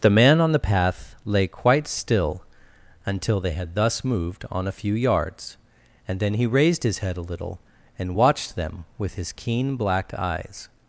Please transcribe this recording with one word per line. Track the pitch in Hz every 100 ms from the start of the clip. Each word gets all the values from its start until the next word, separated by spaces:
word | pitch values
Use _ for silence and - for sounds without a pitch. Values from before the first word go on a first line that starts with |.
The | 107
man | 104 127 160
on | 165
the | 156
path | - 98 90 - - -
lay | - 101
quite | 95 - 123 143 156
still | - - 110 78 82 - - - - - -
until | - 98 - 101
they | 90
had | 80 85
thus | 90 113 -
moved | 131 110 85 92 -
on | 92 95
a |
few | - 104
yards, | 107 123 90 78 - - - _ _ _ _ -
and | 92
then | 104
he | 107 120
raised | 127 160 165
his | 113 95
head | 95 87
a | 87
little, | 85 87 87 _ _ _ -
and | 90 90
watched | 127 147 - -
them | 80 85 82 -
with | 95 -
his | 85
keen | - - 117 135 131
black | 101 92 95
eyes. | - 92 85 - - - _